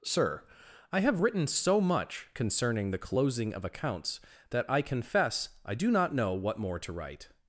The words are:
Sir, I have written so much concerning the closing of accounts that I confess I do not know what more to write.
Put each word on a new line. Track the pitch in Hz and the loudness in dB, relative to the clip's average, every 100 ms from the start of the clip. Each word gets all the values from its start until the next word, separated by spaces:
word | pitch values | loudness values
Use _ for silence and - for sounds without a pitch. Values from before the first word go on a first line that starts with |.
Sir, | - 180 104 73 - - - - - | 0 2 2 0 -12 -20 -20 -20 -4
I | 190 | 2
have | 233 196 | 2 4
written | 208 196 147 | 2 2 0
so | - - 202 | 2 4 4
much | 185 160 82 - - | 4 2 0 -10 -14
concerning | - 110 - 123 110 98 | -2 -2 2 0 0 0
the | 95 | -2
closing | - 113 139 117 107 | 0 2 2 0 -4
of | 98 | -4
accounts | 92 - 151 90 - - - - - | -8 -4 -4 -4 -6 -10 -16 -20 -4
that | 123 - | -4 0
I | 139 | 0
confess | 139 127 113 202 139 - - - | 0 -4 0 2 2 -2 -8 -12
I | - | -8
do | 107 220 | -2 2
not | 214 175 | 2 2
know | 135 104 | 2 0
what | 92 101 - | 0 -2 -2
more | 98 87 | -4 -4
to | - | -6
write. | 85 73 73 - _ | -8 -8 -12 -18 _